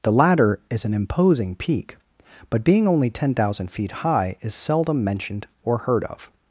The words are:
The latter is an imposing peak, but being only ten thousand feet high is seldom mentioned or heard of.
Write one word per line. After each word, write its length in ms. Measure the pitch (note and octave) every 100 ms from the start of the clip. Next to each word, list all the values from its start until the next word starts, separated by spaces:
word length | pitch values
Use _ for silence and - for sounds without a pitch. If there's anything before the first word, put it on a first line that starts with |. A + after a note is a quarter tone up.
The 80 | A2
latter 480 | A2+ E3 E3+ A2 G#2 _
is 120 | A2+
an 120 | G#2
imposing 580 | G#2 G2 - F#3 C#3+ F#2
peak, 420 | F2+ - B2 - - _ _ _ - -
but 140 | A2+
being 240 | A2+ G#3 G#3
only 240 | E3 B2
ten 240 | - C#3+
thousand 340 | A#2+ G#2 G#2 F2+
feet 220 | - G2+
high 440 | - E3 C#3 F#2 -
is 140 | -
seldom 480 | - - D#3 D#3+ D3
mentioned 420 | G2+ G2 - G#2 - _
or 160 | - A#2+
heard 240 | - A#2+
of. 260 | - - - _ _